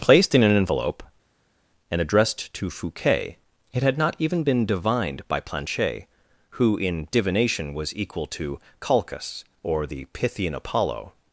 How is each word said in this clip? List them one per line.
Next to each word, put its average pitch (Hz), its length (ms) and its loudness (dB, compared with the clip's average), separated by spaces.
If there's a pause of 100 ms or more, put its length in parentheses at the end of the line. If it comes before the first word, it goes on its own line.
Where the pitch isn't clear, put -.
Placed 165 320 6
in 131 80 8
an 107 140 8
envelope, 78 480 0 (880)
and 85 100 0
addressed 101 540 0
to 92 160 -4
Fouquet, 82 680 -4 (340)
it 123 100 -2
had 135 160 2
not 160 220 0
even 160 240 0
been 127 220 2
divined 98 600 -2
by 71 120 0
Planchet, 71 680 -4 (440)
who 110 260 2
in 85 340 -2
divination 98 640 0
was 76 220 -6
equal 87 320 -6
to 71 320 -8 (200)
Calchas - 680 -4 (180)
or 76 240 -2
the 69 240 -10
Pythian 92 420 -4
Apollo. 65 600 -4 (180)